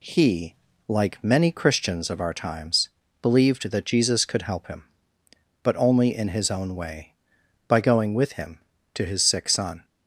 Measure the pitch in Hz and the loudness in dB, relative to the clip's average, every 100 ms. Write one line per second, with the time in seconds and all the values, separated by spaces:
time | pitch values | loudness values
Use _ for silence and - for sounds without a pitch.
0 | - - 143 85 82 _ _ _ - 107 | -2 4 4 2 -6 _ _ _ -2 0
1 | 101 - 107 135 170 - 151 - - 85 | 0 -2 2 4 4 2 2 2 -4 -6
2 | 80 87 87 - 90 80 78 - - _ | -6 -4 -6 -6 -10 -10 -4 -2 -2 _
3 | _ _ 120 123 135 127 104 104 - 120 | _ _ 2 4 4 2 -4 -4 0 0
4 | 117 117 - 117 - 92 - - _ _ | 2 0 0 -4 -4 -8 -8 -16 _ _
5 | _ _ _ _ _ _ 127 - 123 123 | _ _ _ _ _ _ -4 2 2 4
6 | 123 113 104 107 98 95 95 90 82 78 | 2 0 -4 -4 -4 -4 -6 -8 -10 -12
7 | - _ _ _ _ _ _ 117 127 117 | -16 _ _ _ _ _ _ 2 4 2
8 | 107 107 139 - 82 80 _ _ _ - | 2 0 -2 -4 -10 -12 _ _ _ -6
9 | 95 98 - 92 - - 92 82 _ _ | -4 0 0 0 -2 -4 -4 -10 _ _